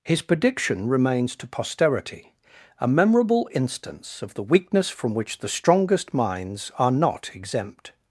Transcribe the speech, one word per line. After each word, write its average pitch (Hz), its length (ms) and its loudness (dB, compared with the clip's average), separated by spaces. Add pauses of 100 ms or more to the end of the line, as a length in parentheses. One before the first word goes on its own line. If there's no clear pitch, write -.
His 165 200 0
prediction 160 640 0
remains 127 480 2
to - 120 -14
posterity, - 840 -2 (460)
a 123 80 0
memorable 220 640 4
instance - 720 -6
of 107 100 -10
the - 80 -8
weakness 185 480 2
from - 240 -4
which 110 240 -4
the - 100 -10
strongest 185 640 2
minds 98 680 -4
are 123 100 4
not 135 460 0
exempt. - 560 -8 (180)